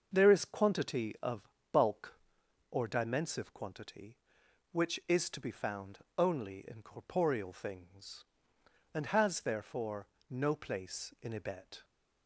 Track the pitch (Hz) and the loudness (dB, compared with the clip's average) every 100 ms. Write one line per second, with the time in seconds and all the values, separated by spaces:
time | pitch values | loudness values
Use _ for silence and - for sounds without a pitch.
0 | _ 190 196 196 - - 208 - 143 135 | _ 8 8 8 4 2 2 2 -2 -2
1 | 110 - 123 113 - _ _ 156 113 - | -4 -4 -6 -6 -12 _ _ 4 6 2
2 | - - _ _ _ _ _ 135 113 127 | -14 -20 _ _ _ _ _ -4 0 0
3 | 117 127 160 - - - 101 92 107 - | 0 -2 -2 -6 -8 -10 -10 -10 -16 -16
4 | 101 - _ _ _ _ _ 170 170 - | -18 -20 _ _ _ _ _ 0 0 -2
5 | - 175 - - 123 - 113 101 98 101 | 0 0 0 -6 -8 -4 -4 -4 -10 -16
6 | - - 180 156 98 98 - 107 - - | -8 0 2 2 -4 -10 -12 -16 -14 -16
7 | - 185 165 123 92 90 104 92 90 98 | -4 0 2 2 -4 -8 -8 -8 -14 -20
8 | - - _ _ _ _ _ _ _ 156 | -18 -18 _ _ _ _ _ _ _ -6
9 | 143 208 214 - 131 110 - 135 110 104 | 2 4 4 0 -4 -4 -4 -6 -4 -6
10 | 98 _ _ 127 147 151 - 104 92 - | -10 _ _ -2 0 -2 -4 -6 -6 -12
11 | - - 117 110 98 95 - - _ _ | -12 -10 -8 -6 -6 -8 -12 -20 _ _
12 | _ _ | _ _